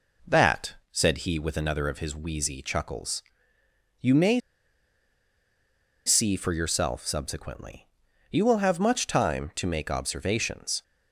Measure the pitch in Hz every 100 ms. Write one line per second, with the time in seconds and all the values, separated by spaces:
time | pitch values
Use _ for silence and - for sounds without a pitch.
0 | _ _ - 160 98 - - - _ -
1 | 87 71 90 82 78 78 78 76 73 67
2 | 80 76 82 76 73 67 - 82 - 62
3 | - - _ _ _ _ _ _ _ _
4 | 123 139 185 247 _ _ _ _ _ _
5 | _ _ _ _ _ _ _ _ _ _
6 | - - 107 95 - 82 80 - 78 60
7 | - 78 73 78 - - - - _ _
8 | _ _ _ 147 220 220 196 170 214 247
9 | - 139 98 67 76 - 92 80 73 69
10 | - - 90 113 - - - - _ _
11 | _